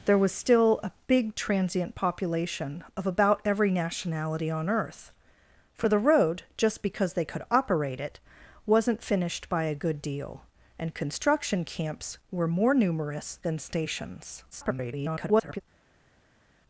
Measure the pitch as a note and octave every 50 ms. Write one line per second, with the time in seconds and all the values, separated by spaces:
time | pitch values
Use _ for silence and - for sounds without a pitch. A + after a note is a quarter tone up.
0 | - - G3+ G3 G3 F#3+ - - - - A#3+ A3+ A3+ A3 G#3+ - - F#3 _ _
1 | _ - B3+ B3+ A3+ A3 - - - - G3+ F#3+ F#3 F3 - F#3 F3 - - -
2 | - F3+ E3+ - G3 E3+ E3 E3 F3 F3 - - D3+ C#3 D3 F3 - - _ -
3 | E3+ F#3+ F3 G#3+ G3+ G3+ G#3 - - G#3 G3+ G3+ G#3+ G3+ F3+ F3+ E3 E3 - -
4 | - F3 D#3+ D#3 D#3 D#3+ D#3 D#3+ D#3+ D#3 D#3+ D#3+ D#3+ F3+ A3 A3 E3+ - - -
5 | - - - _ _ _ _ _ _ _ _ _ _ _ _ - - G#3 G#3 G#3
6 | G#3 C#4+ D#4+ C#4+ F#3 D#3+ F3 F3+ - _ _ - A3+ A3 - - - G3 - -
7 | G3+ F3 - F3 D#3 - - D3+ - _ A3 B3+ C4+ - F#3+ D3+ D3 C#3 C3 B2+
8 | C#3+ D3+ - - _ - - - - - - - _ - G#3+ A3+ G#3+ B3 A3 -
9 | - - G#3 F#3 F3 - - - - - F#3 E3 D#3+ D#3 D3+ C#3+ - E3 D#3 D3
10 | - D3+ C#3 C#3+ C3+ - - C#3 - _ _ _ _ _ _ - E3 E3 - -
11 | - C#3+ - - - D4 - D4 - - G#3 F3+ E3 - - - D#3+ D3+ D3 -
12 | - - - - _ _ - F3 E3+ E3 E3 F3+ G#3+ B3 C#4+ C4+ G#3+ F3+ E3 D#3+
13 | D3+ D3 C#3+ D3+ - - - - - F3 D#3+ D3+ - - - E3 D#3+ D3+ - -
14 | - - - - - - - - - _ - - - - B2+ C3 B2+ A#2+ - C#3+
15 | C#3 D#3 D#3+ D3+ - G3+ G#3 A3 - - - G3 _ _ _ _ _ _ _ _
16 | _ _ _ _ _ _ _ _ _ _ _ _ _